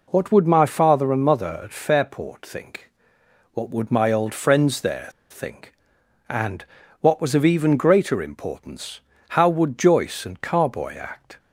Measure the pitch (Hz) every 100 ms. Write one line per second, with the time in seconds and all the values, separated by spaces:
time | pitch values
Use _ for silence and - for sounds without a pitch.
0 | _ 185 185 208 165 160 151 - 160 143
1 | 135 135 139 139 87 82 - - - 147
2 | 135 - 76 - - - - - _ _
3 | _ _ _ _ _ - 113 117 110 117
4 | 110 110 110 - - 143 147 123 87 65
5 | - _ _ - 78 - - _ _ _
6 | _ _ _ 123 110 90 - - _ _
7 | 156 160 151 143 156 170 156 147 156 202
8 | - 107 76 73 87 69 - - - -
9 | _ _ _ - 175 165 160 123 175 156
10 | 78 - - 92 - 170 156 82 69 71
11 | - - _ - _